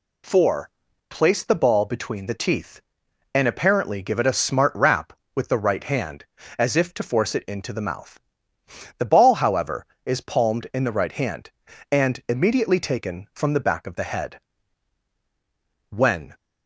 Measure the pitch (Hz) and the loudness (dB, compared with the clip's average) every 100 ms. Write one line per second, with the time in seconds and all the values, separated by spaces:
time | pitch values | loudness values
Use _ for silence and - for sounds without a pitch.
0 | _ _ - 190 143 76 - _ _ _ | _ _ 0 2 4 0 -8 _ _ _
1 | _ - 160 202 - 214 127 104 101 120 | _ 0 2 2 -2 2 4 2 0 -6
2 | - 104 98 113 - - - - _ _ | -6 -8 -6 -4 -2 -2 -4 -20 _ _
3 | _ _ _ - 131 - 180 202 - 101 | _ _ _ 0 0 2 2 2 0 -6
4 | 95 107 123 120 - 131 139 98 147 95 | -2 0 0 0 -2 0 0 2 2 2
5 | - - _ - - 120 101 98 - 139 | -2 -20 _ -8 -2 0 0 -2 -4 -4
6 | 82 71 - _ - - 120 151 175 - | -4 -10 -20 _ -14 -2 0 2 -2 -6
7 | - 117 104 - - 101 - 107 101 - | -2 0 0 -4 -6 -10 -8 -6 -6 -8
8 | - - _ _ _ _ _ - - _ | -12 -20 _ _ _ _ _ -20 -20 _
9 | 110 170 254 185 127 92 82 64 - _ | 4 6 6 4 2 0 -2 -6 -8 _
10 | - 127 - 135 113 113 - 127 127 104 | -4 -4 -2 0 0 0 -4 -4 -2 -2
11 | 87 - 123 67 - _ _ - - 143 | -2 -2 -6 -6 -14 _ _ -20 -2 2
12 | 131 120 - 123 190 254 220 185 - 123 | 2 -2 -4 0 2 2 2 0 0 -4
13 | 98 87 104 - 147 147 107 82 - 90 | -4 -8 -14 -4 -2 0 0 -2 -6 -8
14 | 90 98 73 - _ _ _ _ _ _ | -6 -6 -8 -12 _ _ _ _ _ _
15 | _ _ _ _ _ _ _ _ _ 101 | _ _ _ _ _ _ _ _ _ 0
16 | 123 87 71 - _ _ | 2 2 -6 -20 _ _